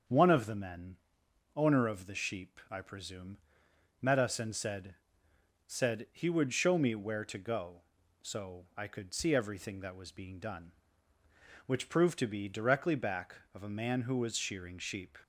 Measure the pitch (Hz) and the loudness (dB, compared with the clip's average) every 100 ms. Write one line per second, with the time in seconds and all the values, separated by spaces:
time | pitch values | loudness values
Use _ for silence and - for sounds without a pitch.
0 | _ 127 180 151 104 104 95 87 90 92 | _ 8 8 8 4 -6 -8 -10 -12 -16
1 | _ _ _ _ _ 151 151 139 117 98 | _ _ _ _ _ 2 6 6 4 0
2 | 95 95 - 98 95 - - 98 - 101 | -8 -6 -4 -6 -10 -18 -10 -10 -8 -12
3 | 87 92 92 101 _ _ _ _ _ _ | -10 -12 -12 -14 _ _ _ _ _ _
4 | 131 135 120 - 110 104 110 101 95 - | 2 4 4 0 -4 -4 -4 -6 -10 -20
5 | _ _ _ _ _ _ _ - 123 113 | _ _ _ _ _ _ _ 0 0 0
6 | 120 - 165 170 135 - 180 180 131 107 | -8 -4 0 2 2 4 4 4 4 2
7 | 101 107 107 107 92 113 87 87 _ _ | -4 -4 -6 -8 -4 -4 -4 -14 _ _
8 | _ _ - 113 95 90 90 - 104 - | _ _ -10 -8 -8 -12 -14 -10 -10 -10
9 | 95 - 165 135 104 101 - 98 95 92 | -8 -2 2 2 0 -8 -8 -8 -10 -10
10 | 90 - 92 92 110 87 85 _ _ _ | -14 -12 -12 -8 -8 -8 -14 _ _ _
11 | _ _ _ _ - - - 127 - 160 | _ _ _ _ -20 -18 -4 -4 2 4
12 | 175 - 113 104 101 101 113 139 175 147 | 4 4 -2 -2 -4 -2 2 2 2 0
13 | 104 92 90 - _ 95 104 104 117 127 | 0 -4 -8 -18 _ -12 -8 -4 -2 -2
14 | 120 127 117 - - 98 90 90 - 104 | 0 0 0 -2 -4 -6 -10 -10 -6 -8
15 | 90 - | -10 -18